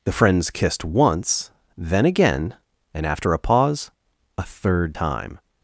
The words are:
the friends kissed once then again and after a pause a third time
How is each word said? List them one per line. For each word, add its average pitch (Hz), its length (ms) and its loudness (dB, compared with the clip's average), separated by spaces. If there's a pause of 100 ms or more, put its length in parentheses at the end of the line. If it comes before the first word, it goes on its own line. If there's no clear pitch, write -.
the 101 80 -2
friends 92 400 2
kissed - 360 -4
once 87 640 0 (260)
then 92 280 0
again 120 500 2 (380)
and 78 120 -6
after 76 280 0
a 80 60 0
pause 135 520 0 (460)
a 90 60 -6
third 87 520 -2
time 65 480 -6 (240)